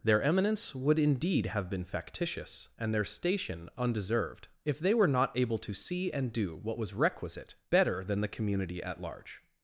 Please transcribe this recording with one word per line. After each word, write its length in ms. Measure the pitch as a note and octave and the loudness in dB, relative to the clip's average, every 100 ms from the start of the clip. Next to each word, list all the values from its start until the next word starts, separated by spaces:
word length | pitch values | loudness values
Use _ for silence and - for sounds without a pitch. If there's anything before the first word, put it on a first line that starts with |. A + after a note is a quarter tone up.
Their 180 | A2 G#2+ | 4 4
eminence 500 | C3+ F#3 G3+ G#3+ - | 4 2 2 2 0
would 240 | C3 C3+ D3+ | 0 2 4
indeed 500 | D3+ C3 F3 D#3 F#2+ | 4 2 2 2 0
have 220 | G#2 F#2 | -2 -2
been 160 | F#2+ | -4
factitious 840 | F2 E2+ - - E3+ - D#2 - - _ | -2 -6 -6 -6 -4 -4 -6 -6 -8 _
and 180 | A2 | 0
their 100 | A2 | 0
station 640 | G#2 - F3 G3 - E2+ E2+ - | 0 -2 -2 -2 -4 -8 -10 -2
undeserved 720 | B2 A2 F#2+ A2+ D#2+ - - _ | 0 0 0 0 0 -8 -20 _
if 140 | D3+ C3+ | -4 -2
they 160 | F3 | 2
were 140 | A#3 F3+ | 4 4
not 280 | C3 B2+ - | 4 2 2
able 220 | A#2+ A2+ | 0 0
to 140 | - | -2
see 400 | G2+ - F3+ F#3 | -2 -2 -2 -2
and 180 | C#3 B2+ | -2 -2
do 260 | A2+ F#2+ | 0 -2
what 240 | D#2+ G#2 A2+ | -2 -6 -4
was 160 | G#2 | -4
requisite 640 | G2 D#3+ - E2+ - - - _ | 0 0 0 -8 -8 -10 -18 _
better 320 | F3+ D#3 F#2 | 2 4 0
than 180 | F#2+ G2+ | 0 0
the 80 | G#2 | 0
community 540 | - G#2+ G2 F2+ F2+ | 0 0 0 -2 -4
at 180 | F2+ F2 | -6 -6
large. 440 | F2 - - - _ _ | -8 -8 -14 -18 _ _